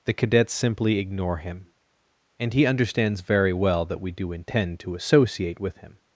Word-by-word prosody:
The 115 - +1
cadets 115 -2 +3
simply 110 -3 0
ignore 95 -3 -4
him, 85 +1 -13 0.7
and 120 -1 -3
he 145 +3 +5
understands 115 -6 +1
very 95 -1 +2
well 90 -2 +1
that 80 - -7
we 95 -1 -6
do 90 0 -7
intend 85 +1 -4
to 90 - -8
associate 95 - +2
with - - -6
him.' - - -22
95 Hz, 175 wpm, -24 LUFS, 90-115 Hz, 0.7 s, he